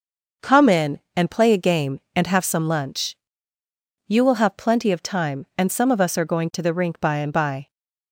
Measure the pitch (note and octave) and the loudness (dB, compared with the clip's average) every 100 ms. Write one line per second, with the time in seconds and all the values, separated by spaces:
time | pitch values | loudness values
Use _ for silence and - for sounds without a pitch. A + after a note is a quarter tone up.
0 | _ _ _ _ - C4+ C#4 E3+ D3+ C#3+ | _ _ _ _ 2 6 6 4 0 -6
1 | _ - E3+ - A3+ G3+ F3+ E3+ C#3 C#3 | _ -2 -2 2 2 4 2 0 -2 -6
2 | _ - F3 F#3 - E3+ D#3+ D#3+ C3+ - | _ -4 0 -2 0 -2 -2 -2 -4 -8
3 | - - _ _ _ _ _ _ _ _ | -10 -10 _ _ _ _ _ _ _ _
4 | _ G#3+ C4 A3+ G#3 - - A#3 A3+ F3 | _ 2 2 2 0 0 -2 0 0 -2
5 | - F#3+ D#3 C#3 - - F#3 - B3+ A3 | -4 -4 -4 -6 -8 -4 -4 0 0 2
6 | F3 - E3 E3+ E3 - E3+ E3 F3 E3 | 0 -2 -2 -2 -4 -2 -4 -2 -4 -2
7 | D#3+ D3 D3 D#3+ D3+ C3+ C#3+ _ _ _ | -4 -2 -2 -2 -2 -6 -14 _ _ _
8 | _ | _